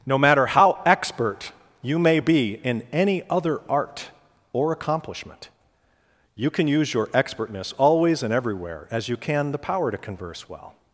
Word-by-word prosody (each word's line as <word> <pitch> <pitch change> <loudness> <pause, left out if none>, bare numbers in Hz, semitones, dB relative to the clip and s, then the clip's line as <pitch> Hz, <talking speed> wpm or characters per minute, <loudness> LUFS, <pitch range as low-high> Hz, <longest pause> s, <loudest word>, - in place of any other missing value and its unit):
No 135 0 +1
matter 140 -2 +6
how - - +5
expert - - +1 0.3
you 145 +7 -2
may 160 -2 +5
be 135 -10 +1
in 120 -2 -3
any 185 +3 +1
other 170 -4 -1
art - - -3 0.5
or 145 +6 0
accomplishment, 155 0 -7 0.9
you 135 +8 -1
can 160 -1 0
use 150 0 +1
your 110 - -1
expertness 110 -7 -3
always 160 +1 +3
and 110 - -3
everywhere 95 - -4
as 115 -1 -4
you 120 - -3
can 145 +1 -3
the 145 - -4
power 185 -2 -3
to 100 - -6
converse 90 -6 -13
well. - - -17
140 Hz, 160 wpm, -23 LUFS, 115-160 Hz, 0.9 s, matter